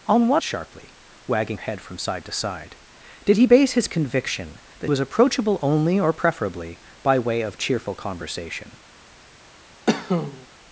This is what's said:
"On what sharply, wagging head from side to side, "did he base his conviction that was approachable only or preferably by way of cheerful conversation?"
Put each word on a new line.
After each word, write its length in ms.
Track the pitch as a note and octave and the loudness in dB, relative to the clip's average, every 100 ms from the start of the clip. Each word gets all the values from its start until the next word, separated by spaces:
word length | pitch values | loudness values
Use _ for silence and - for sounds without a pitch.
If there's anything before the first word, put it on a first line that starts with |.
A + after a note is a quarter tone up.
| - | 2
"On 200 | A#3 A#3 | 2 4
what 140 | D4+ | 0
sharply, 520 | - F2+ D#2 - - - - - - | -2 -8 -8 -16 -20 -20 -20 -16 -2
wagging 320 | A2+ A2 G#2 | -2 0 -4
head 200 | - G#2 | -6 -10
from 200 | - F2+ | -12 -10
side 260 | - F#2 | -6 -8
to 60 | E2 | -8
side, 460 | - G#2 F2 D2 - - - - - | -6 -6 -8 -14 -20 -20 -20 -20 -4
"did 140 | - G3 | 2 4
he 80 | |
base 300 | A#3+ B3 C4+ | 8 8 6
his 160 | - - | 2 -2
conviction 720 | - C3+ C3 - - D#2+ D2+ - - | -2 -2 -2 -4 -8 -10 -14 -20 -8
that 120 | |
was 140 | D3 C3+ | -2 0
approachable 580 | C3+ - B3+ - G#3+ G3 | 0 4 4 4 0 0
only 400 | C#3 D3+ D#3+ F#3+ | 2 2 2 2
or 100 | E3 | 0
preferably 720 | E3 E3+ - G2+ F2 E2+ F2 - - | 2 -2 0 -6 -6 -12 -14 -20 -4
by 160 | C3+ C3 | 2 2
way 260 | A#2+ A#2 | 2 -2
of 140 | G#2+ - | -4 -6
cheerful 380 | - B2 - | -2 -2 -2
conversation?" 840 | F#2+ G#2 F2 D#2 - E2 - - - - - - - - - - - - - - - - F3 D3 C3+ - - - | -8 -8 -8 -10 -10 -10 -12 -14 -20 -20 -20 -20 -20 -20 -20 -20 -20 -20 -2 -2 -2 -2 -2 -2 -12 -20 -20 -20